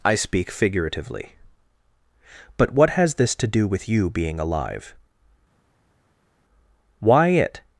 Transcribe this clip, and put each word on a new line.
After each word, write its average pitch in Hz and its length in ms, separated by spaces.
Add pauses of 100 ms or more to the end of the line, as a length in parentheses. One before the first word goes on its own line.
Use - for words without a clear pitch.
I 107 120
speak - 340
figuratively." 82 840 (1200)
"But - 140
what 151 200
has 175 240
this 120 200
to - 120
do 110 200
with 95 200
you 107 220
being 80 300
alive?" 71 560 (2000)
"Why, 131 300
it - 340 (160)